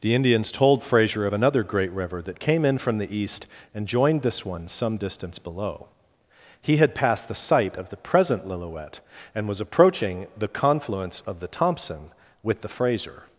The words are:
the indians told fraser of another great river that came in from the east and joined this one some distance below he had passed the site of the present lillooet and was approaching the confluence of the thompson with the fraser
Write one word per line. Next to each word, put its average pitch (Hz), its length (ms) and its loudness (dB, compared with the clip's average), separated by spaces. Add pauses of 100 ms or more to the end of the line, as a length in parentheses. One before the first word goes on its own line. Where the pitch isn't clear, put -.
the 110 140 2
indians 120 360 4
told 135 320 4
fraser 110 420 2
of 101 80 0
another 120 300 2
great 95 280 -2
river 90 300 -6
that 90 180 -10
came 156 260 0
in 135 140 2
from 113 180 -2
the 101 160 -4
east 104 340 -6 (280)
and 107 120 -6
joined 139 360 2
this 120 220 -4
one 87 240 -8
some 110 280 -4
distance 92 420 -8
below 87 500 -8 (720)
he 147 160 2
had 151 180 4
passed 117 340 0
the 113 60 -8
site 113 420 2
of 92 140 -12
the 101 60 -12
present 170 520 2
lillooet 82 520 -10 (340)
and 107 140 -4
was 101 120 -4
approaching 101 680 2 (100)
the 107 100 -4
confluence 104 760 -2
of 92 140 -8
the 87 80 -8
thompson 82 640 -4 (300)
with 107 180 -2
the 104 80 -10
fraser - 560 -4 (140)